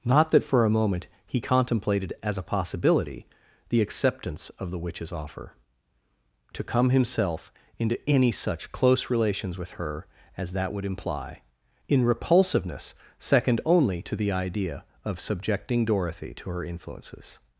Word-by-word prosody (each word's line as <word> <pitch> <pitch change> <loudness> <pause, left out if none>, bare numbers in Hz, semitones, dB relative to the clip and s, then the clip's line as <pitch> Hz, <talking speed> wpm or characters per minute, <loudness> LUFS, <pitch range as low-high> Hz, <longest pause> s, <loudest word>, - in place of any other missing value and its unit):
Not 150 +6 +5
that - - +7
for 120 -4 +4
a 110 0 +3
moment 100 -5 0 0.2
he 125 - -1
contemplated 110 -7 +1
as 105 -2 -2
a - - -3
possibility 90 -1 0 0.4
the 115 -2 +3
acceptance 105 - -1
of 95 -3 -6
the 90 - -5
witch's 85 0 -7
offer. 75 -4 -9 1.0
To - - -5
come 125 +1 +2
himself 120 -10 +2 0.3
into 115 +1 0
any 130 -4 +5
such - - -3
close 130 0 +3
relations 100 -6 0
with 90 0 -8
her 75 0 -6 0.3
as 90 -1 -5
that 95 0 -2
would 100 -1 -4
imply, 80 -8 -6 0.5
in 130 -3 +4
repulsiveness 165 - +2 0.2
second 115 -2 +3
only 145 - +4
to - - -5
the 105 -2 0
idea 95 -4 -3 0.2
of 95 -5 -4
subjecting 105 +4 -1
Dorothy 95 -7 -2
to 95 - -10
her 90 0 -4
influences. 85 -1 -10
100 Hz, 145 wpm, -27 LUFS, 90-120 Hz, 1.0 s, that